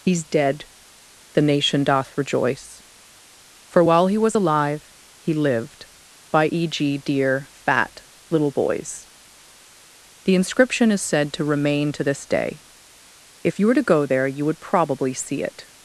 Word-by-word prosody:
He's 180 -3 0
dead 150 -2 0 0.7
the - - +4
nation 145 -1 +3
doth 135 -1 0
rejoice, 140 -1 -3 0.8
For, 180 - +5
while 170 +1 +5
he 200 +3 +1
was 225 0 +2
alive, 150 -7 0 0.3
he 170 - -2
lived 140 -7 -2 0.4
By 155 -1 +4
e 170 +2 -2
g 145 -2 -2
dear, 135 -1 -1
fat, - - -1 0.3
little 150 -3 +1
boys." - - -4 1.2
The 190 - +3
inscription 235 +5 +3
is 200 -2 0
said 145 -3 0
to - - -3
remain 145 0 0
to 155 - -4
this 140 -1 -3
day; - - -3 0.8
if 170 +2 -1
you 200 - +2
were 240 - +5
to 300 - +3
go 165 - +3
there 130 0 +1
you 140 +2 -5
would 155 +1 -2
probably 135 -5 0
see - - -5
it. - - -8
150 Hz, 150 wpm, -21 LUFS, 140-170 Hz, 1.2 s, For